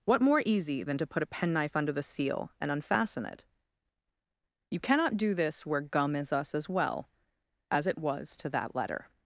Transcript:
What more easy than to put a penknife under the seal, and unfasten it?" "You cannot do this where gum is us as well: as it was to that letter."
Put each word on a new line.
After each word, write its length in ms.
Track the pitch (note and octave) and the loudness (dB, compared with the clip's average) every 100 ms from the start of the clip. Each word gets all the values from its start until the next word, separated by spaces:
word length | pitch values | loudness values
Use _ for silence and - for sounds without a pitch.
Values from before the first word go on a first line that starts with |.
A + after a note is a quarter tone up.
What 160 | - A#3 | 4 6
more 200 | C4 D4+ | 6 6
easy 380 | - G#3 D3+ C3+ | 4 0 0 -4
than 140 | C#3+ C#3 | -2 -2
to 100 | D#3 | 0
put 160 | E3 | -2
a 40 | - | -2
penknife 480 | - E3+ E3 D3 | 0 0 2 0
under 160 | D3+ D3 | 0 0
the 120 | C#3+ | -2
seal, 480 | C#3+ - C#3 - - _ | -6 -4 -2 -2 -6 _
and 120 | D3 | -4
unfasten 540 | C#3+ - G#3+ A3 - | -4 0 0 2 -4
it?" 200 | G#2 - - _ _ _ _ _ _ _ _ _ _ _ _ | -8 -10 -20 _ _ _ _ _ _ _ _ _ _ _ _
"You 80 | F3 | -4
cannot 380 | - C#4+ E4 G#3 | 2 2 4 2
do 160 | G#3+ | 0
this 320 | F3+ D#3 - | 2 0 -2
where 160 | D#3 D3 | -2 -2
gum 340 | D3 D3 C#3+ | 0 0 2
is 180 | D3 C#3+ | 0 0
us 220 | C#3 C#3+ | -2 0
as 120 | D3+ D#3 | -4 -2
well: 400 | F#3 D3+ - - _ _ _ _ _ _ | 0 0 -2 -10 _ _ _ _ _ _
as 160 | C#3+ | 0
it 140 | E3 - | 0 -2
was 360 | D#3 C#3 - - | -2 -4 -8 -10
to 120 | D3 | -4
that 260 | C3 G#2 | -4 -2
letter." 360 | B2+ G#2+ D#2 - _ | -4 -4 -6 -10 _